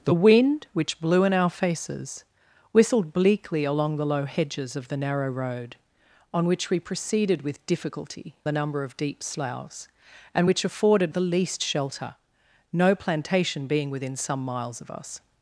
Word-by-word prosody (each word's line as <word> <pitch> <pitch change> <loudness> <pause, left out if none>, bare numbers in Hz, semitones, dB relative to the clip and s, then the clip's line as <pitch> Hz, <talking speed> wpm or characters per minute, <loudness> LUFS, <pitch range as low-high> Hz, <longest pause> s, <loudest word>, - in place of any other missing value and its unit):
The - - +4
wind, 230 - +7
which 160 -4 -2
blew 175 +3 +4
in 195 0 +3
our 180 -1 +4
faces, 155 - -4 0.5
whistled 220 -7 +4
bleakly 185 -4 +2
along 150 +1 0
the 150 - -2
low 145 -1 -1
hedges 140 -3 -4
of 135 -3 -8
the 145 - -5
narrow 140 -1 -2
road, 125 -1 -6 0.6
on 170 0 +1
which 180 +1 0
we 180 - +2
proceeded 190 -1 -1
with 145 -1 -7
difficulty 160 -3 -6
the 150 - -1
number 150 -1 -2
of 130 - -12
deep 145 -2 -5
sloughs, - - -7 0.4
and 175 0 +3
which 185 +1 +3
afforded 195 -3 +3
the 180 - -1
least 180 -1 0
shelter, 140 -2 -3 0.6
no 180 +3 +5
plantation 165 -4 -1
being 150 0 -1
within 135 -1 -6
some 135 0 -3
miles 120 -2 -6
of - - -17
us. - - -11
155 Hz, 165 wpm, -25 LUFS, 140-180 Hz, 0.6 s, wind